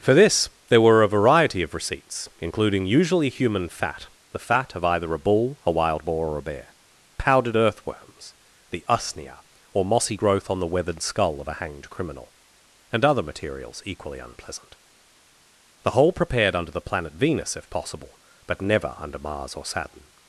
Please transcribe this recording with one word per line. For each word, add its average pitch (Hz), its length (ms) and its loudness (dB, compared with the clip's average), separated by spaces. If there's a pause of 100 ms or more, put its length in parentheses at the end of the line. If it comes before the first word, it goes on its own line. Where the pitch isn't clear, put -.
For 131 140 4
this - 340 6 (200)
there 117 120 8
were 110 220 8
a 104 140 2
variety 123 440 4
of 82 140 -6
receipts, - 520 -8 (120)
including 95 480 0
usually 160 420 2
human 101 400 0
fat, - 380 -8 (240)
the - 80 -8
fat 127 360 -2
of 87 80 2
either 85 300 2
a 80 60 -4
bull, 107 440 0
a 87 80 0
wild 80 320 0
boar, 80 260 -2
or 76 80 -4
a 73 40 -6
bear; 69 340 -12 (440)
powdered 123 360 2
earthworms, - 800 -2 (380)
the 87 180 -8
usnia, 71 520 -4 (320)
or 95 120 2
mossy 110 320 0
growth 98 340 0
on 92 100 -2
the 85 120 -4
weathered 85 300 -4
skull 78 400 -2
of 71 80 -10
a 78 100 -12
hanged 73 300 -12
criminal, 69 420 -12 (640)
and 117 100 0
other 139 180 2
materials 67 640 -10
equally 76 360 -10
unpleasant, - 580 -18 (1040)
the - 80 -2
whole 139 240 4
prepared 110 420 0
under 85 160 -4
the 87 80 -4
planet 82 320 -6
Venus 104 460 -2
if - 120 -16
possible, - 500 -10 (260)
but 87 160 -6
never 95 380 0
under 71 180 -10
Mars 71 360 -8
or 73 120 -12
Saturn. - 400 -8 (240)